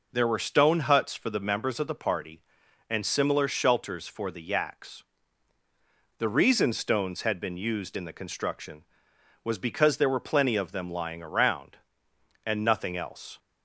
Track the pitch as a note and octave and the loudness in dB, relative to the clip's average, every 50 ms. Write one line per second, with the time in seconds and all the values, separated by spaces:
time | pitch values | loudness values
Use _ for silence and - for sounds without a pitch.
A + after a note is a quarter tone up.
0 | _ _ - A#2+ A#2+ A#2 A2+ G2+ - - _ C#3+ C#3+ D3+ E3+ E3+ C3+ C3 C#3+ C3+ | _ _ 0 0 2 2 2 0 -2 2 _ 6 6 6 4 2 4 4 4 4
1 | - - - - _ A2+ G#2 G2+ F#2+ G2+ G2+ G#2+ A2 C3 B2 - D3+ C3+ D3+ - | 4 0 -12 -6 _ -4 -4 -2 -2 -2 -2 0 -2 -4 -4 -4 -4 -6 -6 -4
2 | - G2+ F2+ E2 D2+ D#2+ D#2+ - _ _ _ _ _ _ _ _ _ _ A2+ A2 | -2 -2 -2 -2 -4 -10 -18 -20 _ _ _ _ _ _ _ _ _ _ -4 -4
3 | G#2 - - D3 C#3 C#3+ C#3+ D3 C#3 C3 - - - C3 B2 A#2 - - F#2 E2+ | -2 0 0 2 2 2 2 2 0 0 -2 2 2 2 2 2 0 -6 -8 -8
4 | - - - - G#2 F#2+ E2+ F2 E2 F2+ G2 F#2+ E2+ D#2+ - _ - - - - | -8 -12 -8 -6 -6 -6 -6 -8 -6 -2 -2 -2 -2 -4 -10 _ -20 -18 -18 -20
5 | _ _ _ _ _ _ _ _ _ _ _ _ _ _ _ _ _ _ _ _ | _ _ _ _ _ _ _ _ _ _ _ _ _ _ _ _ _ _ _ _
6 | _ _ _ _ A2+ A2 G#2 C3+ F#3+ B3 B3+ G#3 F3 B2+ G#2+ - - - A2+ G#2 | _ _ _ _ -4 0 2 4 4 4 4 4 2 2 0 -2 0 0 0 0
7 | G2 F#2 F2+ - - A#2 G#2 F2+ G2+ F#2 F2 F2+ G2+ A2+ A2+ G#2 F#2+ - - G2 | 0 -2 -6 -2 -2 -2 -2 -2 -4 -6 -6 -4 -2 -2 -2 -2 -4 -6 -8 -8
8 | F2+ E2 - - F#2+ E2+ - - - F2+ E2 - - - D#2 D#2 _ _ _ _ | -8 -8 -8 -10 -10 -10 -6 -4 -4 -4 -4 -6 -10 -14 -14 -16 _ _ _ _
9 | _ _ _ _ _ _ _ _ _ A2+ A2+ F#2+ A2 A#2+ - - D3+ D#3 C#3 - | _ _ _ _ _ _ _ _ _ -4 -4 -2 -2 -6 2 4 4 4 4 4
10 | D3 C3+ C3+ B2 - - - C#3+ C#3 C3 A2+ G2+ F#2+ E2+ G2 F#2+ F2+ F2+ F2 F2 | 2 2 2 0 -2 2 2 2 4 4 2 0 -2 -2 -4 -6 -6 -4 -4 -4
11 | E2+ E2 E2 E2 E2 D#2+ F2 G#2+ B2 A#2+ F2 C#2 C#2 - - - _ _ _ _ | -4 -6 -6 -8 -10 -4 0 2 2 2 2 -2 -8 -18 -20 -20 _ _ _ _
12 | _ _ _ _ _ _ _ _ _ A2+ G#2+ G#2+ G#2+ A2+ A2 - - F#2 F2+ F2+ | _ _ _ _ _ _ _ _ _ -2 -2 0 2 2 2 2 0 -6 -4 -4
13 | E2 - - - - - - - _ _ _ _ | -6 -6 -10 -16 -16 -16 -18 -20 _ _ _ _